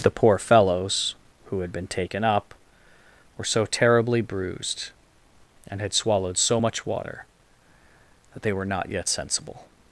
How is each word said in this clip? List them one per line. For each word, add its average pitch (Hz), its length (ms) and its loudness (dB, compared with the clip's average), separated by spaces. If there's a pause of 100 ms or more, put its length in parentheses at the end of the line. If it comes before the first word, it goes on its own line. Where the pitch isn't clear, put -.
The 107 60 6
poor 101 300 4
fellows 95 720 2 (320)
who 95 160 -6
had 87 100 -6
been 92 140 -6
taken 98 380 -4
up 107 320 0 (840)
were 107 80 -10
so 107 220 0
terribly 117 540 4
bruised, 95 640 -6 (840)
and 98 100 -8
had 101 140 -4
swallowed 95 460 0
so 117 200 2
much 110 300 -2
water, 95 380 -8 (1080)
that - 100 -16
they 107 100 0
were 95 120 -2
not 98 240 -4
yet 95 200 -4
sensible. - 560 -6 (280)